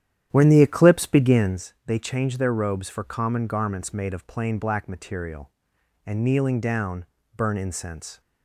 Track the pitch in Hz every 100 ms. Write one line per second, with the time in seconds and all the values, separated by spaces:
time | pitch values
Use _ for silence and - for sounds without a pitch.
0 | _ _ _ 139 151 151 139 - 170 170
1 | - 147 127 123 98 92 - _ - 113
2 | - 131 135 127 127 113 104 95 92 -
3 | 104 - 113 120 113 107 107 95 - 104
4 | 98 90 - - 113 107 110 104 - -
5 | - 92 85 76 71 _ _ _ _ _
6 | - 104 120 135 135 127 117 113 98 90
7 | 90 _ _ - 110 104 95 85 87 80
8 | - - _ _